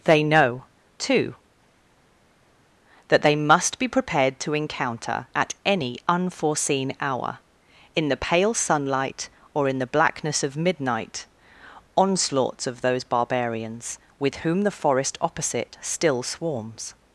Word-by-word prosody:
They 155 -3 +6
know, 150 -5 +4 0.3
too, - - +1 1.7
that - - +5
they 150 -1 +6
must 155 +3 +4
be 255 - +1
prepared 140 - +1
to 155 - -3
encounter 140 -6 -4
at - - 0
any 135 -12 0
unforeseen 155 -6 0
hour, - - -4 0.6
in 155 -3 +1
the 130 - +1
pale 185 - +2
sunlight 135 - 0 0.2
or 145 -2 +1
in 135 - -1
the 130 -2 -5
blackness 155 0 +2
of 145 -1 -4
midnight, 140 -10 -2 0.7
onslaughts 185 -10 +2
of 120 -2 -6
those 125 0 0
barbarians 120 -2 -3 0.2
with 140 -3 -1
whom 170 +5 0
the 205 - +2
forest 135 -6 0
opposite - - -3
still 120 - +1
swarms. 125 -8 -6
145 Hz, 120 wpm, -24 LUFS, 130-165 Hz, 1.7 s, They